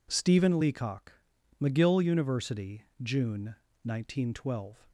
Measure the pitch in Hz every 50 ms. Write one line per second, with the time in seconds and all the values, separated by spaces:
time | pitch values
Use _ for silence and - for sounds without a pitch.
0 | _ - - - - 185 180 180 185 185 175 160 156 147 131 - 123 110 95 95
1 | _ - _ _ _ _ _ _ _ _ _ _ 139 143 131 156 170 175 185 190
2 | 180 170 170 170 147 135 131 120 - - 123 104 98 95 104 110 _ _ _ _
3 | 127 113 127 139 127 113 104 101 101 110 110 _ _ _ _ _ _ 117 110 113
4 | 110 - - 139 127 117 113 - - 135 123 110 98 98 113 _ _ _